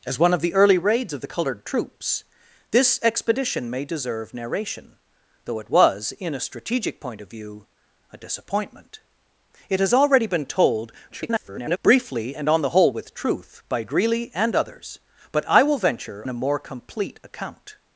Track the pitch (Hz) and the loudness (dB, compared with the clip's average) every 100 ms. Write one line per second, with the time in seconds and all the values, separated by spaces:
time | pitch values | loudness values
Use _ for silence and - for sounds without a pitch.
0 | - 131 175 175 170 190 202 185 185 233 | -6 0 2 2 0 4 6 6 2 0
1 | 214 139 - - 143 107 - 262 151 _ | -2 -8 -6 -4 -4 -4 -4 -4 -4 _
2 | - - _ _ _ _ _ 233 262 - | -8 -8 _ _ _ _ _ 2 2 0
3 | 226 226 - 226 254 147 120 127 143 160 | 0 0 -2 0 -2 -4 -4 -6 -6 -6
4 | 123 113 110 123 120 170 214 - - _ | -4 -6 -8 -8 -4 -4 -6 -10 -14 _
5 | _ _ _ _ - 110 107 160 156 101 | _ _ _ _ -8 -8 2 6 6 4
6 | 107 - 180 139 - 117 - 247 190 - | -10 -6 -6 -4 -6 -10 -4 -2 -2 -6
7 | 135 107 98 110 107 104 98 _ _ _ | -10 -10 -12 -12 -12 -14 _ _ _ _
8 | _ - - - - 208 208 - - - | _ -18 -10 -10 -4 -4 -4 -14 -20 -20
9 | _ _ _ _ _ _ _ 190 190 247 | _ _ _ _ _ _ _ 0 4 4
10 | 285 262 220 165 139 - 160 113 113 - | 6 4 2 -2 -2 4 4 4 -4 -14
11 | - - - 226 - 98 247 175 - 254 | -20 -12 -4 -4 -4 -8 -4 2 4 4
12 | - 123 113 139 147 160 143 160 160 113 | 2 -6 -6 -4 0 2 4 4 4 2
13 | - - 269 110 - - _ 120 104 151 | -10 -6 -2 -2 -6 -20 _ -4 -2 0
14 | 220 233 233 170 226 185 104 - - - | 0 0 -4 -2 0 0 -2 -8 -16 -18
15 | _ _ - 151 151 185 294 277 185 117 | _ _ -4 -4 4 4 4 2 0 -2
16 | - 101 123 120 131 147 - 127 - - | -10 -10 -8 -4 -2 -4 -6 -14 -10 -6
17 | 180 - - - 185 87 - - _ | -6 -8 -20 -10 -10 -12 -20 -20 _